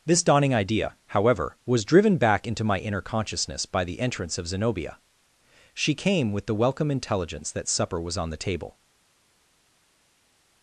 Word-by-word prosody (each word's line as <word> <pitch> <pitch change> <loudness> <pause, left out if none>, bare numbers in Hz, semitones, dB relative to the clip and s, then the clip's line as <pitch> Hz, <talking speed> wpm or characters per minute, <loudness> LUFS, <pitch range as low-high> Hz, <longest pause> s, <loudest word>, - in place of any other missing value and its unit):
This 170 +2 +5
dawning 140 -4 +5
idea, 110 -2 0
however, - - +1
was 120 -3 +1
driven 190 - +7
back 110 -5 +3
into 115 -1 -4
my 100 -4 +1
inner 100 0 -4
consciousness 110 +3 -3
by 95 - -1
the 90 +3 -9
entrance 110 -10 -3
of 95 -2 -7
Zenobia. 100 +3 -3 0.7
She 155 - +1
came 165 - +1
with 100 -1 -5
the 110 - -2
welcome 130 +7 +1
intelligence 105 - -4
that - - -8
supper - - 0
was 85 0 -5
on 80 - -4
the 80 - -8
table. - - -6
110 Hz, 160 wpm, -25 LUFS, 95-135 Hz, 0.7 s, driven